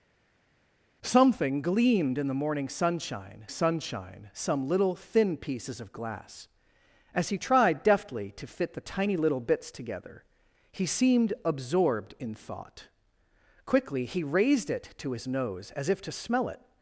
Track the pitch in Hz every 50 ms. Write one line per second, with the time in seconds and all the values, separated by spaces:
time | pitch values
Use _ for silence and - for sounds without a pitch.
0 | _ _ _ _ _ _ _ _ _ _ _ _ _ _ _ _ _ _ _ _
1 | - - - 247 262 269 220 - 156 135 135 143 135 170 185 226 240 254 240 196
2 | 156 131 127 139 143 139 131 135 147 151 151 147 139 131 - - 175 170 175 165
3 | - - 127 101 92 98 104 104 107 - - - 170 165 165 160 - - - 104
4 | 92 92 98 98 104 107 _ - - - 151 139 135 135 170 190 196 185 180 -
5 | - - - 226 220 196 165 - - 151 135 117 - - 120 107 117 95 - -
6 | 113 113 107 - - - - - - _ _ _ _ _ _ _ _ _ _ _
7 | _ _ - 175 170 - 208 180 - - 262 262 233 185 156 139 - 214 202 196
8 | - - 135 113 101 98 - - - - - - 180 - - - - - - 190
9 | 196 208 196 165 156 156 143 131 120 117 160 156 156 - - - 123 113 101 87
10 | - - - - _ _ _ _ _ _ _ _ _ _ _ - 190 165 - -
11 | 254 262 254 240 233 208 - - - 165 151 135 131 123 156 185 185 147 117 107
12 | 95 - - _ 127 113 107 - - - - 92 - - _ - - _ _ _
13 | _ _ _ _ _ _ _ _ _ _ _ _ _ - - 269 262 - 143 127
14 | 127 117 - 180 160 139 143 185 214 269 294 247 - - 131 101 - - - -
15 | - 139 123 117 - 127 127 135 131 110 95 90 98 - - 143 135 156 196 196
16 | - 160 - - - - 233 254 226 107 85 - - _ _ _